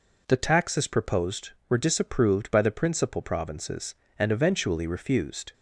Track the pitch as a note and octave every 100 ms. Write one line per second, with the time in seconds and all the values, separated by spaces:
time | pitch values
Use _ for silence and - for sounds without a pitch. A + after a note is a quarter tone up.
0 | _ _ - C3 - E3 - - - A#2
1 | - G2 F2 - - - _ B2 D#3+ -
2 | G3 - A2+ G2 - G#2+ G#2+ - E3 D#3+
3 | C3+ E2+ - E2+ D#2+ D2+ - - - -
4 | _ - G#2 G#2+ D#3+ F#3+ - E2 E2 F2+
5 | - B2+ D2 - - _